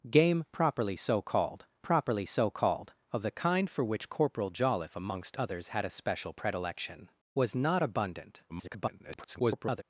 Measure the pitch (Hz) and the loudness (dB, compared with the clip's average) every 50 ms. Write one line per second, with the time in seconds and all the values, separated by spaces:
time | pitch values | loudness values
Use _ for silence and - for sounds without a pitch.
0 | - 120 113 147 160 175 170 165 156 _ - - 165 151 - - 113 101 95 - | -10 6 6 8 8 8 4 2 -2 _ -2 2 2 2 2 2 -2 -2 -2 -2
1 | - - 117 104 - - - 104 87 73 - - - _ _ _ - - 170 156 | 0 2 2 2 2 2 2 2 2 2 -2 -10 -18 _ _ _ -2 0 0 2
2 | - - 113 101 98 - - - 120 101 _ - 120 98 82 - - - - _ | 2 2 0 0 -2 -2 0 2 2 2 _ 2 2 2 2 0 -4 -14 -20 _
3 | _ _ - 113 98 107 _ - - 170 180 185 196 - - - 127 107 110 104 | _ _ -6 -2 -2 -4 _ 0 0 2 2 2 0 -2 -2 -2 0 0 -2 -4
4 | - _ - - 156 131 _ 117 104 98 90 - 123 131 117 92 80 80 - 90 | -4 _ 0 0 0 2 _ -2 -4 -2 0 0 2 2 2 0 -2 -6 -6 -6
5 | 92 101 95 92 87 - - - 127 98 95 87 87 - - 107 98 92 - - | -6 -4 -6 -6 -8 -8 -4 -4 -4 -4 -4 -8 -8 -4 -4 -2 -2 -2 -4 -2
6 | _ 107 92 - - 98 - - - 107 95 90 90 87 85 - - - - - | _ -2 -2 -2 -4 -8 -8 -4 -4 -2 -2 -2 -4 -4 -6 -6 -10 -10 -10 -16
7 | - - _ _ _ _ _ 139 131 113 - 127 135 156 180 185 165 123 98 117 | -18 -20 _ _ _ _ _ 0 0 2 2 0 0 2 2 2 0 0 0 -2
8 | 104 95 82 - 73 - - - _ _ 82 87 - - - 101 85 78 - - | -2 -2 -4 -8 -12 -14 -20 -20 _ _ -10 -8 -8 -8 -8 -6 -6 -6 -6 -6
9 | - - - - - - - - 123 117 104 - - - 123 - - | -14 -14 -14 -12 -12 -14 -2 2 2 2 2 0 -2 -4 -4 -2 -4